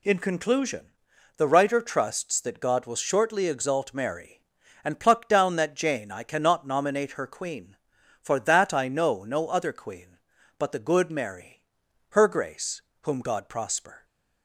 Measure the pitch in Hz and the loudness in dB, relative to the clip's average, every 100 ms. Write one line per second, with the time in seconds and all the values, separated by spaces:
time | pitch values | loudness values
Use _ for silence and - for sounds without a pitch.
0 | 196 190 196 180 208 262 262 80 - _ | 0 0 0 -4 0 0 0 -8 -14 _
1 | _ _ _ _ 151 160 202 233 233 156 | _ _ _ _ 6 6 6 0 0 -2
2 | 107 - - - 123 104 127 127 120 117 | -2 -4 -6 -6 -6 -4 -2 -2 -2 -6
3 | - 190 220 214 180 131 143 135 135 135 | 0 0 0 0 -2 -2 -2 -2 -2 -4
4 | 123 87 - _ _ _ _ _ 151 151 | -4 -6 -16 _ _ _ _ _ -8 0
5 | 226 226 - 202 185 175 156 139 160 127 | 4 4 4 2 2 0 -2 -2 -2 -2
6 | 104 98 117 156 156 170 139 135 143 139 | -6 -12 -8 0 2 2 -2 -2 -2 -4
7 | 143 - 131 - 180 135 90 _ _ _ | -6 -8 -12 -10 -10 -10 -16 _ _ _
8 | _ _ - 139 120 170 202 147 131 139 | _ _ -2 0 4 4 4 0 -2 0
9 | 165 101 104 147 160 180 160 - - 90 | 0 0 -4 -4 0 -2 -2 -8 -14 -14
10 | 90 90 _ _ _ _ 143 127 110 180 | -18 _ _ _ _ _ -4 -4 0 0
11 | 165 156 110 92 - _ _ _ _ _ | 0 -4 -6 -10 -20 _ _ _ _ _
12 | _ 208 208 175 85 - - - _ _ | _ 4 4 4 -4 -8 -10 -10 _ _
13 | - 135 123 104 95 117 107 - - - | -6 -4 -4 -6 -4 -8 -4 -6 -8 -20
14 | _ _ _ _ | _ _ _ _